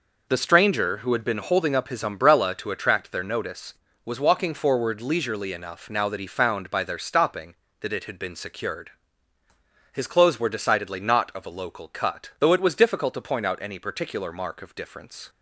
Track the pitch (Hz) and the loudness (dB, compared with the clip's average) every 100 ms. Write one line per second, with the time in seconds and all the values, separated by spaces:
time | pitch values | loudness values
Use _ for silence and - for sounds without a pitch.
0 | _ _ _ 127 - 175 202 139 90 104 | _ _ _ -2 6 6 6 2 -2 -2
1 | 127 117 110 107 - 185 160 135 - 120 | -2 0 0 -4 0 0 2 0 -2 -6
2 | 110 98 135 147 92 95 107 95 - 107 | -6 4 6 6 4 -2 -6 -2 0 0
3 | - 95 95 113 90 90 - - _ _ | 0 -8 -4 -4 -4 -10 -16 -20 _ _
4 | - 120 147 170 175 143 147 127 117 107 | -8 0 2 2 0 0 2 2 0 -4
5 | 123 170 127 107 98 87 87 85 - 107 | -2 -2 -2 -4 -4 -6 -10 -12 -6 -2
6 | 104 101 98 - 120 101 92 98 90 87 | 0 -2 -6 2 2 2 -2 -4 -4 -8
7 | - 165 165 82 80 _ _ _ 104 101 | 0 2 2 -2 -14 _ _ _ -6 -6
8 | - 92 95 85 - - 107 82 82 _ | -8 -10 -10 -8 -14 -6 -6 -6 -14 _
9 | _ _ _ _ _ _ _ _ _ - | _ _ _ _ _ _ _ _ _ -8
10 | 127 175 175 117 117 104 - 107 98 95 | 0 6 6 6 -2 0 2 2 0 -4
11 | 104 120 - - 90 87 92 - 80 - | 2 2 2 -8 -10 -8 -10 -10 -14 -2
12 | 104 - - _ 156 180 185 147 226 165 | -2 -2 -18 _ 4 6 2 4 2 4
13 | 135 131 - 123 98 92 101 95 104 - | -4 -4 -4 -2 -2 -4 -6 -8 -8 -6
14 | - 107 90 87 90 - 92 - 80 - | -6 -4 -6 -6 -8 -8 -14 -12 -14 -14
15 | 107 - - _ | -16 -18 -18 _